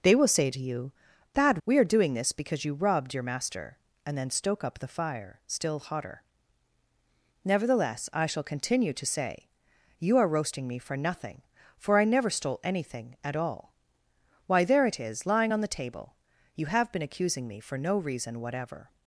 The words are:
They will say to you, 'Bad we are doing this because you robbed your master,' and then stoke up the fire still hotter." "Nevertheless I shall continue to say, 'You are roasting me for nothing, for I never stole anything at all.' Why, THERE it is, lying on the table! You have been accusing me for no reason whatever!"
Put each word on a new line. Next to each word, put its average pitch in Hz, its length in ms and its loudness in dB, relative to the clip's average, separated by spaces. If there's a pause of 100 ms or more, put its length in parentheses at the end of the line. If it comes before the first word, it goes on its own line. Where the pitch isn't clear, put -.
They 185 120 8
will 269 120 6
say 143 220 4
to 127 100 -6
you, 127 320 -6 (420)
'Bad 277 320 4
we 262 120 4
are 254 80 8
doing 175 300 4
this 117 180 -2
because 151 320 -4
you 147 100 -2
robbed 151 400 0
your 127 80 -2
master,' 123 540 -6 (280)
and 143 120 -4
then 131 140 -4
stoke - 340 -2
up - 140 -6
the 143 100 -8
fire 120 580 -8
still 151 320 -4
hotter." - 440 -8 (1200)
"Nevertheless 196 680 0
I 160 140 0
shall 151 160 -4
continue 185 500 0
to - 120 -8
say, - 420 -6 (520)
'You 202 180 4
are 226 100 6
roasting 151 400 -2
me 123 120 -6
for 135 180 -8
nothing, 143 460 -6 (340)
for 202 220 4
I 214 60 6
never 233 260 4
stole - 320 -4
anything 127 600 -6
at 143 140 -4
all.' 156 360 -4 (760)
Why, 180 180 6
THERE 269 220 6
it - 120 -2
is, 110 260 -8
lying 220 280 2
on 214 100 2
the 208 60 -2
table! - 480 -8 (400)
You 156 100 -2
have 226 260 0
been 170 120 -4
accusing 143 440 -4
me 104 120 -12
for 131 180 -8
no 180 220 0
reason 123 420 -6
whatever!" 127 480 -10 (180)